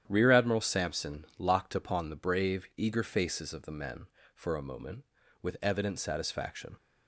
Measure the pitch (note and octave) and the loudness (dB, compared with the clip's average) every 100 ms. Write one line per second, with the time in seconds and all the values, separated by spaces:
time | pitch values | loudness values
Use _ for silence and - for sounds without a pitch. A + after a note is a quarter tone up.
0 | - G2+ B2 B2 A#2+ A2+ - G2 F2 - | 2 6 8 8 6 2 2 0 0 -2
1 | D#2 D2+ - - F2+ F#2 - F#2+ - F2+ | -6 -8 -12 -4 2 2 2 -6 -2 -2
2 | D#2+ C#2+ F2+ F2+ F#2+ F#2+ - - A2 A2+ | -2 -4 0 0 0 -2 -6 -4 -2 0
3 | A2 G#2 F2 - D2+ D#2 - D2+ C#2+ A#1 | 0 0 0 -2 -8 -10 -10 -8 -8 -10
4 | - _ - _ F2 D#2 C2+ C2 C2+ A2 | -16 _ -20 _ -4 -2 -4 -8 -10 -12
5 | - _ _ _ F2+ - G2+ G2+ G2+ F2 | -16 _ _ _ -8 -2 -2 0 -2 -2
6 | - D#2 - - - - - - _ _ | -4 -4 -4 -6 -6 -10 -14 -18 _ _